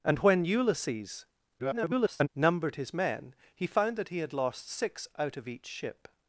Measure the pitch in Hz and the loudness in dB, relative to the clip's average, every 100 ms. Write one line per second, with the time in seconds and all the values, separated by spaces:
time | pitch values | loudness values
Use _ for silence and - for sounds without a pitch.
0 | 180 147 202 185 170 226 247 170 - 113 | 2 6 6 6 4 2 2 0 -2 -4
1 | 98 - - _ _ _ 269 233 208 254 | -8 -14 -16 _ _ _ -4 -2 0 2
2 | 233 - 147 139 160 170 151 139 131 165 | 0 2 0 4 2 4 -2 -4 -6 -2
3 | 180 110 123 - - _ 180 220 214 220 | -2 -2 -8 -20 -20 _ 0 2 0 -2
4 | 185 175 151 139 127 - - - 226 - | -6 -4 -4 0 0 -2 -12 -4 -4 -6
5 | - - 147 139 120 120 - - 123 - | -14 -4 -4 -4 -10 -10 -12 -8 -8 -8
6 | - _ | -20 _